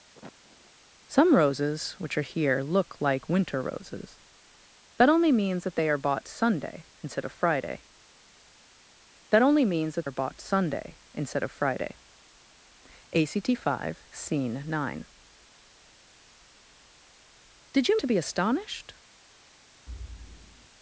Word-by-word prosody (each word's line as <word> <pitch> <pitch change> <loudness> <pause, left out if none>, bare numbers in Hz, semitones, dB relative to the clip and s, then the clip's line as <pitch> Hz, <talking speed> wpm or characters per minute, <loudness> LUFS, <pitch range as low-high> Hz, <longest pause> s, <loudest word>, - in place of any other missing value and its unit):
Some 295 +2 +6
roses 145 0 +2
which 155 - -7
are 150 -2 -1
here 135 -3 +1
look 175 +7 -1
like 140 -1 0
winter 170 -6 +1
roses. - - -10 0.8
That 245 +4 +8
only 325 0 +6
means 195 -7 +1
that 185 - -5
they 160 -1 +1
are 145 -1 +2
bought 140 0 -2
Sunday 230 -1 -2 0.2
instead - - -6
of - - -7
Friday - - -1 1.5
that 215 +1 +8
only 285 +2 +6
means 160 -6 -1
that 170 -4 -4
are 140 - -6
bought 130 0 -5
Sunday 195 -6 -2 0.2
instead - - -4
of - - -3
Friday. - - -3 1.2
A 165 -1 +5
C 155 +7 -3
T 250 +6 +1
five. - - -4
SCENE 135 -4 -4
nine. 155 -2 -4 2.7
Did 270 -2 +3
you 435 - +5
to 435 - -1
be 230 -6 +2
astonished. 225 - -2
165 Hz, 120 wpm, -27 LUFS, 145-230 Hz, 2.7 s, That